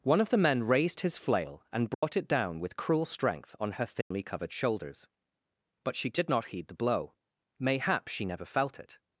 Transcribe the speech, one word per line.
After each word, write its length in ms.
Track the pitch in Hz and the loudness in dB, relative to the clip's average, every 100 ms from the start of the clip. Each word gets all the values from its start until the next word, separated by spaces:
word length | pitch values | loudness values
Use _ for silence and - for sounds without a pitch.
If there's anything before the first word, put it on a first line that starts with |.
One 160 | 123 165 | 4 4
of 100 | 220 | 6
the 80 | 220 | 4
men 260 | 165 127 | 6 4
raised 380 | 113 127 165 - | 4 4 4 0
his 160 | 180 - | -2 -2
flail 460 | - 104 73 73 _ | 2 0 0 -10 _
and 180 | 117 117 | -2 0
brought 280 | - 156 202 | 0 0 0
it 100 | 151 | 0
down 320 | 139 95 82 | 0 0 -2
with 160 | 87 | -6
cruel 300 | - - 156 | -4 0 0
strength 500 | 160 - 127 76 - - | 0 0 0 0 -10 -6
on 140 | 104 | -4
her 120 | 98 | -2
thinly 380 | 117 - - 95 | -4 -4 -4 -4
covered 280 | - 85 82 | -4 -6 -6
shoulders, 560 | - 127 107 73 69 - _ _ _ _ _ _ _ | -2 -2 -2 -6 -12 -16 _ _ _ _ _ _ _
but 120 | 127 | -6
she 140 | - 127 | -4 -2
did 180 | 160 160 | -2 0
not 180 | 123 | 0
heed 240 | 110 92 80 | -2 -10 -10
the 40 | |
blow, 400 | 92 120 107 73 _ _ _ _ _ | -2 0 0 -2 _ _ _ _ _
mayhap 480 | 131 135 190 165 - | -2 0 0 -2 -2
she 180 | - | -4
never 200 | 95 90 | -4 -6
felt 340 | 87 135 139 - | -4 -2 -2 -6
it. 180 | - - _ _ | -18 -20 _ _